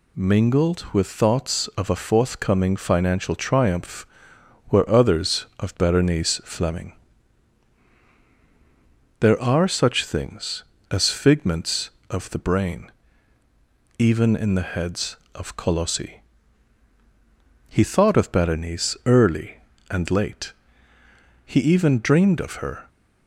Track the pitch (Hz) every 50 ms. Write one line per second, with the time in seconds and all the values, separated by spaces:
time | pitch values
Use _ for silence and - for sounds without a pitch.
0 | _ _ _ - 95 92 101 107 113 120 127 143 156 165 175 - - - - 101
1 | 92 - - - 117 107 117 131 - - - - - - _ - 95 - 90 -
2 | - - 107 113 127 - - - - - 101 92 92 92 95 - - - 95 87
3 | 90 90 90 92 - - 85 - - - 135 135 127 101 87 87 - - - -
4 | - _ _ - - - - - _ _ _ _ _ - - 101 - - 104 123
5 | 123 113 85 78 87 - - - - _ _ - - 90 - - 90 87 87 90
6 | 90 90 85 80 82 - - - - - - - 90 82 82 87 92 - - _
7 | _ _ _ _ _ _ _ _ _ _ _ _ _ _ _ _ _ _ _ _
8 | _ _ _ _ _ _ _ _ _ _ _ _ _ _ _ _ _ _ _ _
9 | _ _ _ _ - 110 110 - 127 123 127 156 180 190 - - - 120 - -
10 | - - - 78 67 - - 110 - - - - - _ _ _ _ _ - 95
11 | - - - - - 139 147 147 - 92 82 82 87 - - - - - _ _
12 | _ _ - 92 - - - 85 - 90 90 95 98 90 85 - - - _ _
13 | _ _ _ _ _ _ _ _ _ _ _ _ _ _ _ _ _ _ _ -
14 | 117 113 113 113 117 113 107 - 110 104 95 92 87 - - 98 85 90 87 -
15 | - - - _ _ _ _ - - - - - - 92 85 82 85 - - -
16 | - - - - _ _ _ _ _ _ _ _ _ _ _ _ _ _ _ _
17 | _ _ _ _ _ _ _ _ _ _ _ _ _ _ - - 107 - - -
18 | 196 220 196 120 104 - - 95 85 85 82 80 82 85 85 - - - - -
19 | _ 123 123 127 117 92 78 - - - - - _ _ _ _ _ _ - 92
20 | 85 - 92 101 104 - - _ - - - _ _ _ _ _ _ _ _ _
21 | _ _ _ _ _ _ _ _ _ - - 139 117 147 175 185 175 151 135 117
22 | - - 143 165 190 202 175 113 80 69 - - - 69 - - - _ _ _
23 | _ _ _ _ _